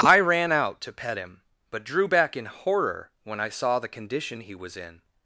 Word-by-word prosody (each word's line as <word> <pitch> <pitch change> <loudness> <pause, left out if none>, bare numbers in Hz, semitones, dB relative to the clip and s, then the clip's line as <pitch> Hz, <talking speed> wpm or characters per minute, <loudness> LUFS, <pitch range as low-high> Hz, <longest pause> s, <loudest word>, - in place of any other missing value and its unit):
I 190 - +11
ran 170 -3 +3
out 150 -2 +1
to - - -10
pet 115 -3 -6
him, 90 0 -11 0.3
but - - -8
drew 190 - +1
back 170 -7 +4
in 130 -4 -8
horror 195 - -2
when 110 -1 -9
I 105 +1 -2
saw 125 +3 0
the 115 -1 -6
condition 115 +2 -7
he 100 -3 -15
was 90 -1 -14
in. 85 -1 -14
120 Hz, 215 wpm, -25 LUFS, 105-170 Hz, 0.3 s, I